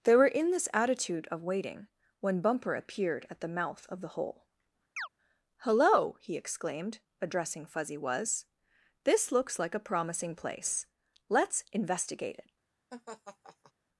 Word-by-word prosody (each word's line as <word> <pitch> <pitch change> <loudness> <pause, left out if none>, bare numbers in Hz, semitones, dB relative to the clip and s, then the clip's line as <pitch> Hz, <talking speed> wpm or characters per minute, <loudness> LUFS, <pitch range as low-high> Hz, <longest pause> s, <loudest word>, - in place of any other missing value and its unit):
They 230 - +9
were 270 +3 +11
in 305 +5 +2
this 360 -2 +2
attitude 220 -8 +2
of 165 0 -6
waiting 190 +3 -4 0.3
when 190 -2 +1
Bumper 245 +6 +2
appeared 190 -6 -3
at - - -14
the 165 - -4
mouth 170 0 -4
of 190 -1 -10
the 165 - -10
hole. - - -6 1.1
"Hello!" - - +6
he - - -6
exclaimed, 215 +9 -5 0.2
addressing 165 -4 -3
Fuzzy 155 -3 -5
Wuzz. 145 - -1 0.6
"This 440 -6 +5
looks 260 -4 +1
like 170 +3 -1
a 210 - -7
promising 170 -1 -1
place. - - -2 0.4
Let's - - +3
investigate 215 - -2
it." - - -27
185 Hz, 135 wpm, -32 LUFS, 170-230 Hz, 1.1 s, were